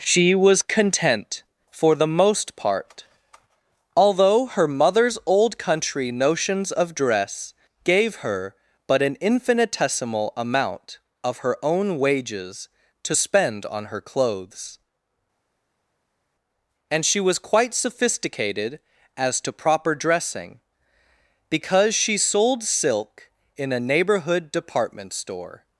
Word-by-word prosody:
She 180 +1 +5
was 195 0 +6
content 180 - +1 0.3
for 160 -1 +3
the 155 +1 +2
most 185 +6 +2
part - - -5 0.9
although 200 +4 +5
her 190 -9 +1
mother's 225 - +2
old 205 +6 +3
country 150 -6 -2
notions 175 +9 0
of 170 -1 -2
dress 125 -9 -2 0.3
gave 200 +4 +2
her 95 0 -6 0.3
but 135 0 +3
an 140 0 0
infinitesimal 200 - 0
amount 120 +3 -4 0.2
of 125 0 -4
her 125 -1 -2
own 175 +3 -1
wages 115 -9 -3 0.4
to 155 - -1
spend 155 - +2
on 105 0 -8
her 105 -1 -9
clothes, 100 -3 -5 2.1
and 155 +1 0
she 205 - +4
was 185 -3 +1
quite 225 +2 +1
sophisticated 165 - -2 0.4
as 130 -2 0
to - - -5
proper 155 0 0
dressing 155 - -2 0.9
because 190 +7 +2
she 210 +1 +2
sold 225 +6 +2
silk 105 - -1 0.3
in 135 -2 -5
a 125 - -1
neighborhood 175 +4 0
department 100 - -5
store. - - -10
160 Hz, 110 wpm, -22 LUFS, 130-200 Hz, 2.1 s, was